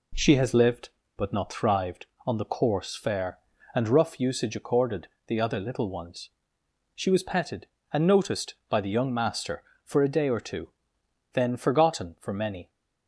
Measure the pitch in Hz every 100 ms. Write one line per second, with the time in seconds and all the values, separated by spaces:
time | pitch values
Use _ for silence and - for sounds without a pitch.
0 | _ - - 135 127 120 120 120 - _
1 | _ - 101 107 90 - 117 98 92 -
2 | - _ - 113 101 - 127 98 - -
3 | 117 101 92 - _ _ - 127 110 143
4 | 156 - 127 131 117 107 - 120 127 101
5 | - _ _ 113 113 110 101 123 107 92
6 | 85 - - _ _ _ _ _ _ -
7 | - 185 - 185 160 95 - _ _ 147
8 | 170 202 - - - - _ 113 98 107
9 | 135 120 113 - - 80 _ _ - 147
10 | 139 156 143 113 - 87 - _ _ _
11 | _ _ _ - 123 123 - 131 160 -
12 | 87 82 - 101 107 92 - _ _ _